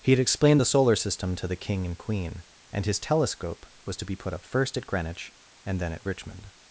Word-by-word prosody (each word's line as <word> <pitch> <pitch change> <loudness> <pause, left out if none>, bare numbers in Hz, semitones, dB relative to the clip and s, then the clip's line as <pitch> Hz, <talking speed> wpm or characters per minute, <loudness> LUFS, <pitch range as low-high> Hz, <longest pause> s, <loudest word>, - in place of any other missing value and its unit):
He 130 - +3
had 130 - +7
explained 150 +3 +7
the 130 - +5
solar 125 -2 +6
system 95 -2 -1
to 90 - -5
the 90 0 -4
king 95 -1 -3
and 85 0 -6
queen, 90 -4 -5 0.3
and 100 0 -3
his 105 -1 +1
telescope 155 -1 -1 0.2
was - - -6
to - - -7
be - - -5
put - - -7
up - - -11
first 130 0 0
at 130 - -4
Greenwich 85 -3 -5 0.3
and 95 -2 -3
then 85 -2 -3
at 85 - -12
Richmond. 95 +1 -8
100 Hz, 235 wpm, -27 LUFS, 90-130 Hz, 0.3 s, had